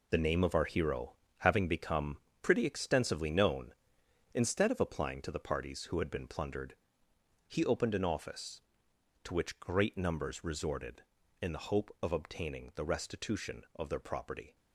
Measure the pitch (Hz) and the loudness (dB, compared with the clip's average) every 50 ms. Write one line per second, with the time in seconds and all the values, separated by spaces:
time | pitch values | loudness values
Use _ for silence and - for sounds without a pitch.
0 | _ _ - 82 80 78 82 87 92 87 - 82 73 - - 87 80 76 69 62 | _ _ 2 4 4 4 4 4 4 4 4 2 2 2 0 0 0 0 0 -2
1 | 62 - - _ _ _ _ _ - 117 - 110 95 80 87 - - - 82 76 | -6 -8 -12 _ _ _ _ _ 4 6 6 6 2 2 0 -2 0 0 0 0
2 | 73 73 73 - _ _ _ _ - - 269 247 220 147 - - - - 143 131 | 0 0 -4 -8 _ _ _ _ 2 4 4 4 4 0 -2 -4 0 2 4 4
3 | 117 - 104 78 80 78 76 92 104 90 69 65 62 60 - _ _ _ _ _ | 4 2 0 -2 -2 2 6 6 6 6 4 0 -6 -12 -18 _ _ _ _ _
4 | _ _ _ _ _ _ _ 127 120 - - - 190 226 262 - - - - - | _ _ _ _ _ _ _ 0 0 2 4 2 2 2 4 0 0 -2 0 -2
5 | 78 67 65 67 - - 78 76 _ - 73 69 65 69 67 - - - - 82 | -2 -2 -2 -6 -8 -6 -6 -6 _ -2 -2 -2 -2 -6 -8 -10 -6 -2 -2 -2
6 | 80 71 - 69 64 - - - 78 69 67 67 65 67 - _ _ _ _ _ | -2 -2 -4 -8 -8 -8 -6 -6 -6 -4 -6 -8 -8 -8 -14 _ _ _ _ _
7 | _ _ _ _ _ _ _ _ _ _ - 160 165 - 120 - 123 113 101 92 | _ _ _ _ _ _ _ _ _ _ -2 0 2 2 2 2 2 2 2 2
8 | 92 87 78 73 - - - - - - - - _ _ _ _ _ _ _ _ | 2 2 0 0 -4 -10 -12 -10 -12 -12 -14 -16 _ _ _ _ _ _ _ _
9 | _ _ _ _ _ - 90 85 - - - _ - - 87 95 104 113 - 98 | _ _ _ _ _ -2 -2 -2 -2 -2 -8 _ -8 0 2 2 2 2 2 0
10 | 90 87 82 76 71 67 - - - 85 78 76 - 78 69 67 65 58 - - | 0 0 0 0 -2 -4 -6 -6 -6 -6 -4 -2 -2 -2 -2 -4 -6 -10 -12 -16
11 | _ _ _ _ _ _ _ _ 104 90 80 - - - 104 104 104 - - _ | _ _ _ _ _ _ _ _ -4 -4 -4 -6 -4 0 0 0 0 -2 -8 _
12 | - 85 85 78 76 - - - 87 76 67 64 64 62 _ - 76 78 85 - | -2 -2 -2 -2 -4 -8 -8 -6 -6 -6 -6 -8 -12 -12 _ -6 -2 -2 -2 -2
13 | - - - - - - 110 - - - - 58 - _ _ - 80 76 78 69 | -2 -10 -10 -8 -4 -4 -4 -4 -4 -8 -10 -10 -14 _ _ -8 -4 -4 -4 -6
14 | - - - 65 - - - - - - _ _ _ _ | -4 -6 -6 -6 -6 -8 -10 -10 -10 -16 _ _ _ _